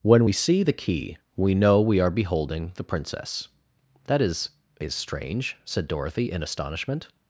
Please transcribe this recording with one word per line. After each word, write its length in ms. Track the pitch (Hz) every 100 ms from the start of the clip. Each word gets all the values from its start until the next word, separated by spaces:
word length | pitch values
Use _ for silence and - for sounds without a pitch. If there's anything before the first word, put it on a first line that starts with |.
When 220 | 104 117
we 80 | 113
see 320 | 98 - 185
the 160 | 202 -
key 400 | - 82 58 - _
we 200 | - 95
know 260 | 95 101 101
we 180 | 110 98
are 120 | 90
beholding 600 | 95 90 85 73 80 82
the 80 | -
Princess." 640 | 82 85 73 - - - - _ _ _ _ _
"That 160 | - 143
is 300 | 104 80 - _ _ _
is 160 | 73
strange," 640 | - - - 65 107 131 -
said 240 | - - 76
Dorothy, 420 | 78 71 - 120
in 140 | 87
astonishment. 640 | 76 - 71 78 - 147 - _